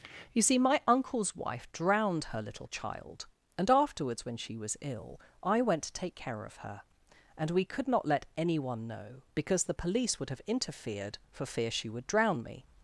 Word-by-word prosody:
You 235 - +4
see, 255 +5 +8
my 260 +4 +5
uncle's 240 -4 +3
wife 120 - -7
drowned 195 -1 +2
her 110 - -6
little 105 - -11
child; - - -8 0.3
and 180 +7 +2
afterwards, 215 - +4
when 120 -1 -7
she 110 - -7
was 105 -1 -4
ill, 130 -6 -9 0.2
I 210 +5 +4
went 205 - +2
to - - -5
take 180 -2 -6
care 105 -2 -7
of - - -16
her, - - -11 0.5
and 155 0 -2
we 185 +2 +3
could 275 +6 -5
not 230 -9 +3
let 145 -2 +2
anyone 135 -9 -1
know, 110 +4 -12
because 170 +4 +2
the 175 - -3
police 220 +5 0
would 135 0 -6
have 130 - -7
interfered 115 - -4
for 140 - -7
fear 115 -3 -2
she 115 +1 -2
would 120 +3 -9
drown 210 - +3
me. - - -14
160 Hz, 190 wpm, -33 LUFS, -, 0.5 s, see